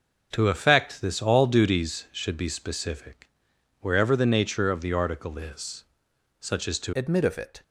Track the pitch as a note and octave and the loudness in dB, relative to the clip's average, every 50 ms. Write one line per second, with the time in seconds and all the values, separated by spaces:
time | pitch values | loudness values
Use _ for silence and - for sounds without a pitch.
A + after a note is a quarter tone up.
0 | _ _ _ _ _ _ - - G#2+ G2+ F#2 - - D3 D3 C3+ - - - - | _ _ _ _ _ _ 0 2 2 2 2 2 4 4 4 4 4 -2 -12 -6
1 | - F#2+ E2+ - G#2 A2 A#2 B2+ C3+ B2 A#2+ A#2+ G#2+ G2 G2 F2 E2 D#2+ - - | -6 -6 -6 -2 2 4 6 6 4 6 6 4 6 6 4 0 0 -2 -6 -10
2 | - _ _ - - - F2 D#2 F2+ E2 - - _ - E2 - - F2 D#2+ - | -14 _ _ -8 -6 -6 -4 -4 -4 -6 -6 -8 _ -8 -8 -6 -6 -8 -8 -8
3 | - - - _ - _ _ _ _ _ _ _ _ _ _ _ - G2 F2+ F#2+ | -12 -20 -20 _ -20 _ _ _ _ _ _ _ _ _ _ _ -4 0 2 2
4 | G#2+ A#2 C3+ B2 B2+ A#2+ A2+ A2 G#2 - - - G2+ G2 F#2+ F2 F2 F2+ F2 F2 | 4 4 2 2 2 2 4 2 0 0 -2 -2 0 0 0 -2 -2 -2 0 0
5 | F2 E2 D#2+ D2+ - F2 D2+ D#2 D#2+ D2+ C#2+ - - - - - _ _ _ _ | 0 -2 -4 -6 -8 -12 -10 -10 -12 -12 -12 -14 -14 -14 -14 -16 _ _ _ _
6 | _ _ _ _ _ _ _ _ - - - F#2 - - E2+ - - - F2+ C3 | _ _ _ _ _ _ _ _ -6 -6 -6 -4 -4 -6 -6 -6 -6 -6 -6 -4
7 | B2+ D3 E3+ F#3 D#3+ F#2 D#2 - A1+ _ _ - _ _ | -2 -2 0 0 0 0 -2 -4 -12 _ _ -20 _ _